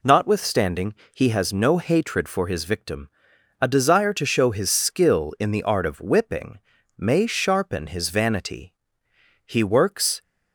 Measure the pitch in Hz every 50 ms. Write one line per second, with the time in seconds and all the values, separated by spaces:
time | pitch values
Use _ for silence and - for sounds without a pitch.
0 | - 120 139 175 - - 208 190 - - - 127 104 90 87 87 92 107 107 _
1 | - _ _ - 131 120 110 104 90 - 98 95 110 135 170 180 - - 165 165
2 | - - - 92 80 - - 95 90 95 92 82 78 85 107 - _ - 78 71
3 | 69 - _ _ _ _ _ _ _ _ _ _ 135 123 131 139 123 139 170 196
4 | 208 202 202 - 151 - - - 131 123 104 104 98 - - - - - _ -
5 | 180 156 107 82 76 76 - _ 107 104 104 104 - 104 107 95 87 80 73 -
6 | - 92 143 214 226 _ - - - - - - _ _ _ _ _ _ _ -
7 | 87 104 135 180 226 226 - - - 202 190 190 190 _ - 76 78 80 82 87
8 | 85 82 87 104 110 113 110 92 - - - 60 67 - _ _ _ _ _ _
9 | _ _ _ _ _ _ _ _ _ _ - 120 110 92 107 131 170 202 _ -
10 | - - - - _ _ _ _ _ _